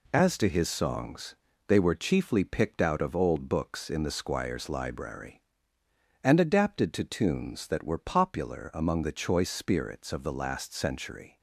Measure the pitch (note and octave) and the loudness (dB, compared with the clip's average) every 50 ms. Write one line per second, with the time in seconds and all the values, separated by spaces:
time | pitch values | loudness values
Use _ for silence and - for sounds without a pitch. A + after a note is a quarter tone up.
0 | _ _ - C#3+ F3+ F#3 - - A#2+ F#2+ D2+ F2+ E2 - - - E2+ C#2 A#1+ A#1+ | _ _ 2 4 4 4 4 2 0 2 4 2 0 0 0 -2 -2 -2 -2 -4
1 | A#1+ A1+ - - - - - _ _ _ _ _ _ - G#2 G#2 F2 F2 E2 - | -8 -10 -12 -14 -14 -16 -18 _ _ _ _ _ _ 4 6 6 6 4 2 0
2 | - - F#3+ F#3+ F3+ - B2+ G2+ F2+ - - - A2+ - _ - F2+ D#2+ D#2 C2+ | 0 2 2 2 2 2 0 0 0 0 0 0 0 0 _ 0 0 0 2 0
3 | D2 C#2 C#2 F2 F#2 F2 D#2+ C#2 C2+ C2+ - D#2 B1+ _ - - - - D2+ D#2 | -2 -2 0 2 2 4 2 0 0 -2 -2 -2 -2 _ -10 -14 -8 -6 -4 -2
4 | D#2 C#2+ - - - - C#2 C2 B1+ B1 B1 B1 - - D2+ C2 C2 B1+ A#1+ A#1+ | -2 -2 -4 -6 -4 -4 -4 -4 -4 -6 -6 -8 -6 -6 -6 -4 -4 -6 -6 -8
5 | - A#1 - - G#1 G#1+ - _ _ _ _ _ _ _ _ _ _ _ _ _ | -10 -10 -10 -12 -14 -16 -18 _ _ _ _ _ _ _ _ _ _ _ _ _
6 | _ _ _ _ - B2+ D3 F3 F3+ D3+ G3+ G3+ G3+ G#3 _ - A2+ E2 - - | _ _ _ _ 4 6 6 6 6 6 4 4 4 2 _ 0 0 0 0 -6
7 | G#2 - - - A2+ F2 C#2+ B1+ A#1+ B1 - - - - E2 D2+ - D2 E2 D#2+ | -6 -6 -2 2 2 2 2 0 -4 -8 -10 -10 -4 -4 -4 -4 -2 -4 -4 -4
8 | _ - - F3+ F#3 F#3 - - C#2 A#1+ B1 - - - - D#2+ D#2+ E2+ E2+ E2+ | _ 0 2 2 2 2 -2 -6 -6 -6 -8 -12 -12 -10 -4 -2 0 0 0 0
9 | D2+ D#2 C#2+ - - - F#2 E2+ F#2 - - - - - G2 D#2+ B1 G#1 G1+ _ | -2 -2 -4 -4 -2 0 2 2 2 0 -4 -8 -2 0 0 0 0 -4 -10 _
10 | - - - C#2+ C2 D#2 C2+ C2+ C2+ C2 C2+ - - - - - - D#2 C2+ C2 | -10 -8 -8 -6 -6 -6 -4 -4 -4 -4 -4 -6 -10 -12 -8 -4 -4 -4 -4 -4
11 | - - A1 - - - _ _ | -8 -12 -12 -14 -16 -20 _ _